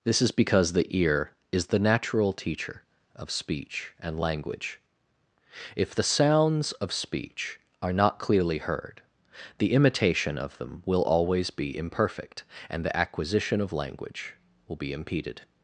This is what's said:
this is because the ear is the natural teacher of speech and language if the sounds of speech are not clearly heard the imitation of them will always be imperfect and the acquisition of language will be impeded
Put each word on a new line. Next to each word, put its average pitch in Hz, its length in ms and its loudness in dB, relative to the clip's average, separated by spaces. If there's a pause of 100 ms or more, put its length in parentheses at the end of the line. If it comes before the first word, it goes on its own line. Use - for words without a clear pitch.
this 113 180 2
is 120 100 4
because 95 420 4
the 90 160 2
ear 76 420 2 (200)
is 90 160 0
the 107 120 2
natural 107 540 2
teacher - 500 -8 (320)
of 73 140 -12
speech - 720 -8
and 80 180 -6
language 78 600 -4 (960)
if - 200 -2
the 110 100 0
sounds 156 720 4
of - 200 -6
speech - 680 -8 (220)
are 90 120 -2
not 101 260 4
clearly 87 400 2
heard - 420 -6 (580)
the 98 140 2
imitation 101 680 4
of 69 200 -8
them 67 260 -12
will 92 180 2
always 87 480 2
be 71 260 -6
imperfect - 680 -4 (240)
and 82 160 -6
the - 120 -2
acquisition 92 640 0
of 95 120 -4
language - 640 -8 (340)
will 80 80 -8
be 69 160 -6
impeded 73 500 -6 (200)